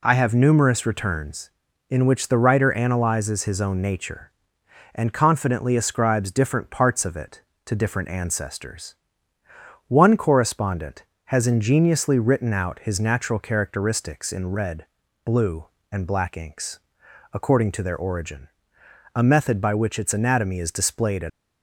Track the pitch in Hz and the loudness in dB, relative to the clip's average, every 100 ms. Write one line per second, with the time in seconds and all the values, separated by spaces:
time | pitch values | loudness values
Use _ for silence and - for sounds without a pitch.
0 | 113 127 120 120 139 156 139 120 113 104 | 2 2 4 4 6 6 4 2 -2 -4
1 | 104 82 73 - - _ _ _ _ 127 | -4 -4 -8 -14 -18 _ _ _ _ 0
2 | 127 131 - 123 123 135 135 110 120 123 | 2 2 2 4 4 4 2 2 0 0
3 | 117 113 104 104 - 98 101 92 98 92 | 0 0 -2 -4 -4 -2 -2 -2 -2 -4
4 | - - - _ _ _ _ - - - | -8 -14 -18 _ _ _ _ -20 -16 -4
5 | 113 - 156 151 135 120 123 123 - - | -4 2 2 4 0 -2 0 0 -2 0
6 | 113 107 95 131 135 127 - - 127 - | 2 2 0 0 0 -2 -8 0 2 2
7 | 92 82 73 - _ _ - 104 104 95 | -6 -8 -14 -18 _ _ -8 -4 -2 -4
8 | 87 92 87 - 69 - 64 - - _ | -6 -6 -4 -6 -8 -12 -14 -16 -20 _
9 | _ _ _ _ _ - - - _ 127 | _ _ _ _ _ -20 -20 -20 _ 6
10 | 190 226 - 135 113 - 101 90 76 - | 6 6 4 2 2 -2 -4 -4 -8 -14
11 | _ _ - 131 120 117 107 147 170 156 | _ _ -2 0 2 0 4 4 4 2
12 | - 131 110 135 120 98 90 - - 95 | 2 2 2 0 0 -2 -4 -6 -6 -2
13 | 110 120 - 110 - 107 101 104 104 110 | 0 0 -2 -6 -2 -2 -2 -2 -2 -2
14 | - 71 - 92 92 101 95 80 - _ | -8 -10 -10 -6 -6 -4 -6 -8 -16 _
15 | _ _ - 120 104 80 - _ _ 101 | _ _ -2 0 0 -2 -12 _ _ -6
16 | 90 98 90 - 80 - - - _ _ | -2 -2 -2 -6 -14 -12 -14 -14 _ _
17 | - - _ 104 - 131 107 - 92 82 | -20 -20 _ -8 2 2 2 -2 -6 -4
18 | 92 87 82 71 69 _ _ _ - - | -4 -6 -8 -14 -18 _ _ _ -20 -20
19 | - 123 120 151 139 104 104 107 113 - | -8 0 4 4 2 -2 0 0 -2 -4
20 | 101 104 120 127 98 90 85 - - - | -4 -2 0 0 0 -4 -6 -4 -6 -2
21 | 110 95 85 _ _ _ | -2 -2 -8 _ _ _